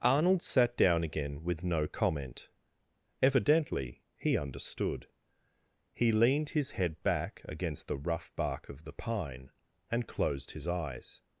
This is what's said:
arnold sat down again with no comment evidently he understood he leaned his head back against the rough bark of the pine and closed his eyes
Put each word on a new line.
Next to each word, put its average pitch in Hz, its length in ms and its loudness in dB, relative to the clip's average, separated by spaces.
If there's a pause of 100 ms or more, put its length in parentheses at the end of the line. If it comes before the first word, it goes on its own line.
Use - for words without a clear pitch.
arnold 160 400 4
sat - 340 2
down 85 280 4
again 73 400 -2
with 85 200 -2
no 82 240 2
comment 73 640 -2 (720)
evidently 127 800 2 (160)
he 151 180 0
understood 71 720 -2 (840)
he 120 180 2
leaned 131 380 2
his 147 220 0
head 85 320 -2
back 87 420 -2
against 78 420 -4
the 73 100 -2
rough 80 380 -4
bark 71 320 -2
of 69 160 -12
the 78 100 -10
pine 71 580 -6 (400)
and 120 160 -2
closed 76 440 -2
his 73 160 -6
eyes 78 540 -6 (180)